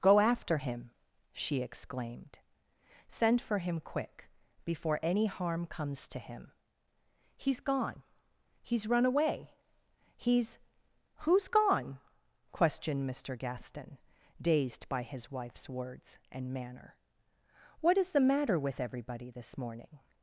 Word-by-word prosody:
"Go 200 +2 +9
after 215 -6 +4
him!" 120 -5 -5 0.4
she 135 -3 -1
exclaimed. 125 -1 -6 0.7
"Send 235 +1 +5
for 210 -4 -1
him 175 -2 -2
quick, - - -8 0.3
before 160 -2 -1
any 195 +7 +3
harm 170 -3 -2
comes 145 -5 -5
to - - -7
him! - - -13 0.8
He's 270 -2 +1
gone 270 -1 -1 0.6
he's 230 -3 -1
run 240 +1 +5
away, 290 +5 +2 0.6
he's" 245 -1 +2 0.6
"Who's 380 +4 +5
gone?" 405 - +4 0.5
questioned 140 -3 +1
Mister 130 0 -5
Gaston, 125 0 -7 0.4
dazed 150 -8 +2
by 130 -3 -1
his 125 0 -7
wife's 125 0 -4
words 125 -1 -8
and 130 0 -6
manner. 125 -1 -9 0.8
"What 350 +4 +6
is 375 -1 +3
the 285 - +5
matter 270 -6 +5
with 140 -3 -2
everybody 125 -1 -6
this 120 -1 -3
morning?" 120 +3 -8
155 Hz, 120 wpm, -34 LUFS, -, 0.8 s, Go